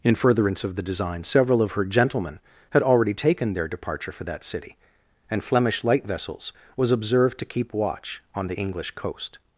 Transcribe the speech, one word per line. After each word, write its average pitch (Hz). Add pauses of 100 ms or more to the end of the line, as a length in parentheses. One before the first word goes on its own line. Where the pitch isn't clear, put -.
In 117
furtherance 110
of 95
the 95
design, 87
several 127
of 104
her 101
gentlemen 104 (320)
had 147
already 117
taken 131
their 85
departure 78
for -
that 80
city, - (520)
and 107
Flemish 123
light 120
vessels - (220)
was 127
observed 123
to -
keep -
watch - (100)
on 95
the 92
English 92
coast. - (180)